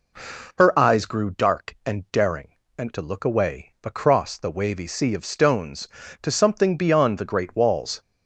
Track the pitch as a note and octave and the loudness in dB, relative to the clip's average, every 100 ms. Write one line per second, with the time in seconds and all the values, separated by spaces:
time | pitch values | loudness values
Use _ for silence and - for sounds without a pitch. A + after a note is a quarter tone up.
0 | _ - - - - - F3+ D#3 A#2+ A2+ | _ -20 -18 -16 -18 4 6 6 4 4
1 | G2 A2+ G#2 F2+ G#2 F2 - - - G#2 | 0 -4 -4 0 0 0 -6 -10 -8 -6
2 | F#2+ A2+ G2+ D#2+ C2+ _ _ - A#2+ - | -2 0 0 -2 -10 _ _ -10 -10 -8
3 | D#2 F#2+ B2+ A2+ F2+ D2 - _ - - | -8 -4 0 0 0 -4 -18 _ -14 -2
4 | D3+ B2+ D#2 - G2 E2 G#2 F#2 E2+ - | 2 2 0 -8 -8 -4 -4 -4 -8 -4
5 | C#3 F#2+ - - D3 A#2 D#2+ C#2 - - | -2 -4 -8 0 2 2 -6 -12 -16 -18
6 | - - - - G#3 G#3 F#3+ D#3+ F3 D#3 | -20 -10 -6 2 2 2 0 2 2 2
7 | C3 G2+ F#2+ G2+ F2+ - A#2 E2+ B1+ - | 2 0 -4 -4 -4 0 0 0 -6 -12
8 | _ _ | _ _